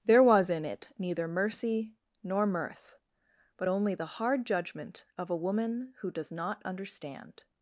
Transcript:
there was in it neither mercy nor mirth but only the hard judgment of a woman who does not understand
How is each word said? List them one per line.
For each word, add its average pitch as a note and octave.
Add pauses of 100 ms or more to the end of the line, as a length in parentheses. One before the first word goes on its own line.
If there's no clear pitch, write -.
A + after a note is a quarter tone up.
there A#3
was G3+
in D#3+
it -
neither E3+
mercy A3 (300)
nor G3+
mirth - (600)
but F#3
only G3
the E3
hard B3
judgment - (100)
of F3+
a F3
woman A3+
who F#3
does D#3+
not E3+
understand F#3 (180)